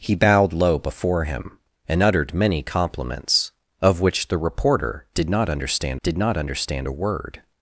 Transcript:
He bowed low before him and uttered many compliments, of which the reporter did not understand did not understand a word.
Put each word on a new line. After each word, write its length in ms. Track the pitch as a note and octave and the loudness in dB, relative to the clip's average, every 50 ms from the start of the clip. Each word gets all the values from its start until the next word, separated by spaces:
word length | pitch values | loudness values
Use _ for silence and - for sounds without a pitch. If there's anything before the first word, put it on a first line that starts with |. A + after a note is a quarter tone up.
| - | -2
He 120 | - G#2 | -2 0
bowed 360 | E2+ G#2+ G#2 G#2 G2+ G2+ F2 | 4 4 6 6 6 4 4
low 280 | E2+ E2 F2+ F2 D#2+ C#2+ | 2 2 2 2 2 0
before 460 | - D2+ - - - F2+ F2+ E2+ D#2+ | -2 -6 -6 -2 -2 0 0 0 0
him 340 | D2+ C#2+ B1+ - - - _ _ _ _ _ _ | -2 -4 -8 -10 -12 -18 _ _ _ _ _ _
and 140 | - D#2 F2 | -2 2 4
uttered 320 | G2 G#2+ F#2 E2+ C#2+ C2+ - | 4 4 4 2 0 0 -2
many 300 | F2+ G#2 G#2 F2 D2+ C#2+ | 0 0 2 0 0 -4
compliments, 880 | - - F2+ F2 E2+ - - B1+ B1 B1 - - - - - - - _ _ _ _ _ _ - | -4 -2 -2 -2 -2 -4 -8 -8 -8 -8 -8 -4 0 0 0 0 -2 _ _ _ _ _ _ 2
of 180 | G2 F#2 E2+ | 2 4 4
which 280 | F#2 F#2 - - - _ | 2 0 0 0 -4 _
the 80 | F#2+ E2 | -4 -2
reporter 680 | D#2+ E2 - - - C#3+ C#3+ B2+ C3 - - - - _ _ | -2 -2 -2 0 2 2 2 2 -2 -4 -6 -8 -14 _ _
did 160 | - E2 D#2 | -2 -2 0
not 180 | G2 G#2+ A2 | 0 0 0
understand 540 | - D2+ C#2+ C2+ C2 - - - C#2 C2 C2 | 0 -2 -4 -4 -4 -4 -4 -4 -4 -6 -4
did 160 | - F2 D#2+ | -4 -2 0
not 180 | F2 G#2 A#2 G#2 | 0 0 0 0
understand 540 | D#2+ D2 C#2+ C2+ - - - D2+ C2+ C2+ | -2 -4 -4 -6 -6 -6 -4 -4 -4 -4
a 40 | C2+ C2+ | -6 -4
word. 480 | D2 F#2 G#2 G2 - - - - - _ _ _ _ | -4 -4 -4 -4 -4 -8 -10 -14 -18 _ _ _ _